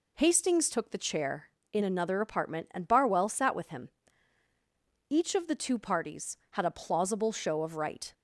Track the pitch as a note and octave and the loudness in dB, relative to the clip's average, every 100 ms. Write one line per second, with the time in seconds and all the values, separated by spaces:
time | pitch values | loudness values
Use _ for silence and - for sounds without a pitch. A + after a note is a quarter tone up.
0 | _ - D#4+ F4 F#4 E4+ C#4+ - - G3 | _ 2 4 4 4 2 2 -2 -4 -8
1 | - E3 C#3 C#3+ - _ _ G#3 G3+ F#3 | -4 -2 -2 -4 -10 _ _ -2 0 0
2 | F3 F#3+ G#3+ F#3 - E3 - - E3+ A#3+ | 0 0 0 -2 -2 -6 -8 -10 4 6
3 | C4+ F#3+ G3+ - C4+ - - C#3 B2 _ | 6 4 2 0 0 0 -6 -10 -12 _
4 | _ _ _ _ _ _ _ _ _ _ | _ _ _ _ _ _ _ _ _ _
5 | _ D4+ F4 G4 E4+ C#4+ - A#3+ - F3 | _ 0 2 -2 -2 -6 -2 -4 0 -2
6 | D3+ D#3 - - _ - F3 - - E3+ | -2 -10 -12 -12 _ -2 -2 -2 -2 0
7 | F#3 G#3 A3 G#3+ F3+ D#3 D#3+ D#3+ D3+ - | 2 0 -2 0 -2 -2 -2 -4 -6 -6
8 | - _ | -14 _